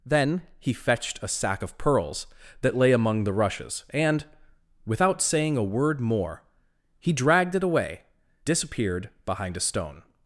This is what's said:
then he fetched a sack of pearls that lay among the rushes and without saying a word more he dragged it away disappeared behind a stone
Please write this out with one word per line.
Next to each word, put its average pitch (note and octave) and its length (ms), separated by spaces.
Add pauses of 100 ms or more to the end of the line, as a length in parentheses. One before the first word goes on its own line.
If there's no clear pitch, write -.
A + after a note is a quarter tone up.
then D3 380 (160)
he C3 140
fetched - 480
a - 60
sack G2 360
of - 160
pearls F#2+ 480 (360)
that B2+ 140
lay B2+ 160
among A2 320
the G2+ 80
rushes G2 580
and D#3 340 (640)
without F#3 360
saying D#3 340
a A2+ 80
word C3+ 360
more G#2 440 (540)
he F3 140
dragged E3 420
it F#3+ 100
away B2 380 (420)
disappeared A2 680 (140)
behind F#2 320
a F2 40
stone D2+ 420 (240)